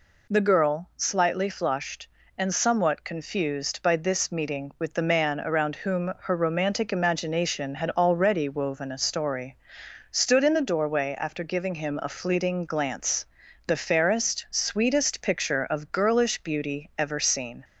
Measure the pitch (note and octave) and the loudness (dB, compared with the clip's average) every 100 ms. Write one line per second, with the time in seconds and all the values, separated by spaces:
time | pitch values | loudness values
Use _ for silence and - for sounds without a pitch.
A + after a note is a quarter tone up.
0 | _ _ _ G#3 G3+ F#3 D3+ D3+ F3 - | _ _ _ 2 6 6 6 2 -6 -6
1 | - G3 F3 - G3 - D#3+ C3+ - - | -2 2 2 2 -4 0 0 0 -4 -12
2 | - _ _ - F#3+ F#3 A#3 A#3 E3 D3 | -16 _ _ -4 -2 2 2 4 2 0
3 | - E3 - G#3 D3+ C#3+ C#3 - F3+ E3 | -4 -8 -4 -2 0 -2 -4 0 2 2
4 | E3+ F#3 - E3+ D3+ C#3+ C#3 - E3 - | 0 -2 -2 -4 -4 -4 -8 -6 -4 0
5 | E3 E3 D#3 D3 - D#3+ D3+ D3 G3 F3+ | 2 2 2 -2 -2 0 0 -2 -2 -2
6 | F3+ - - F3 E3 E3+ F#3+ G3+ G#3+ F#3 | -2 -6 -4 0 0 2 0 -2 -2 0
7 | F3 E3 D#3+ D#3+ E3+ - C#3 C#3+ D#3+ - | 0 0 -2 -2 -2 -4 -6 -4 -2 2
8 | F3 F3 G3 F#3 C#3+ C#3+ C#3 C3+ C3+ C3+ | 4 4 2 2 -2 -2 -4 -4 -8 -4
9 | - E3+ D3+ C3 B2+ - - - - - | -4 -2 -2 -4 -8 -14 -20 -20 -18 -20
10 | - - - B3+ D4 D#4+ C4 E3 D3+ D3+ | -8 -4 4 4 6 4 2 0 2 0
11 | C#3 C#3 D#3 - E3 F3+ F#3 D#3+ D3+ D3 | 0 -4 -6 -6 -4 -2 -2 -4 -4 -2
12 | C#3+ - F3+ F3+ F3+ F3+ E3+ D#3 C#3 A2 | -6 -6 0 0 2 -2 -2 -2 -2 -2
13 | - - - _ - - - - - E3 | -4 -4 -6 _ -20 -16 -2 -2 2 4
14 | E3+ A3+ A3 - - - - G#3 A#3+ C#4+ | 4 2 0 -4 -4 -4 -2 0 2 2
15 | - - - E3+ - C#3 - D3+ D3+ - | 0 -2 -2 -2 0 -2 0 -4 -4 0
16 | G#3 A#3 A#3+ - - D3+ D3 C#3+ D3+ - | 2 4 2 -2 -4 -4 -2 -6 -8 -4
17 | D3 D3 - - A#2+ B2+ - _ | -4 0 0 -2 -6 -12 -20 _